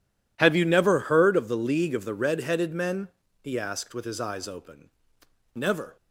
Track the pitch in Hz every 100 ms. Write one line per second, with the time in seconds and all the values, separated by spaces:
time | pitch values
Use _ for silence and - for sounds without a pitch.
0 | _ _ _ - 165 165 165 170 190 165
1 | - 156 190 180 113 117 120 151 170 123
2 | 98 101 135 160 131 170 170 165 180 185
3 | 196 _ _ _ 143 123 101 98 - 120
4 | 113 107 113 98 95 90 - 73 78 _
5 | _ _ _ _ _ 117 156 175 104 -
6 | _